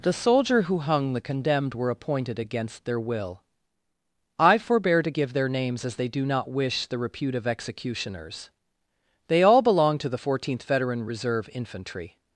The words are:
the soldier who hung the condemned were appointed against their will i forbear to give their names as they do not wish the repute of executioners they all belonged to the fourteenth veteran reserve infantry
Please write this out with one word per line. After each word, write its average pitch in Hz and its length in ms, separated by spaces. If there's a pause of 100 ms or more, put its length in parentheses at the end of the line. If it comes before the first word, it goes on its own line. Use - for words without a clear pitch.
the 175 100
soldier 240 500
who 180 160
hung 143 340
the 120 80
condemned 139 540
were 123 160
appointed 123 480
against 113 460
their 120 140
will 107 440 (960)
i 180 180
forbear 190 460
to 160 80
give 139 240
their 135 160
names 127 340
as 123 140
they 127 100
do 135 180
not 135 240
wish 131 360
the 127 120
repute 127 380
of 117 100
executioners 110 1040 (760)
they 170 160
all 226 180
belonged 160 400
to 139 80
the 123 80
fourteenth 131 500
veteran 127 380
reserve 113 520
infantry 95 640 (160)